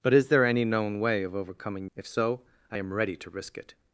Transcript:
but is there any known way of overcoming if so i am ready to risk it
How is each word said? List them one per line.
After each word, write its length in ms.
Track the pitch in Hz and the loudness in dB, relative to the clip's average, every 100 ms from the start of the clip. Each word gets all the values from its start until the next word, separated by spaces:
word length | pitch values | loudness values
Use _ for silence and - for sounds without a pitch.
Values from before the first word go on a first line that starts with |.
but 100 | 127 | 6
is 140 | 135 131 | 6 6
there 160 | 143 | 4
any 200 | 123 120 | 4 2
known 340 | 113 110 107 104 | 2 0 -2 -2
way 220 | 113 107 | -2 0
of 140 | 92 | -2
overcoming 520 | 98 95 92 107 98 95 | -6 -8 -10 -8 -8 -10
if 120 | - - | -12 -8
so 360 | - 113 123 _ _ _ | -2 -2 -2 _ _ _
i 80 | 104 | -8
am 180 | 95 | -6
ready 220 | 98 107 85 | -2 -4 -4
to 120 | 90 | -10
risk 280 | 90 - - | -12 -12 -16
it 160 | - _ _ | -18 _ _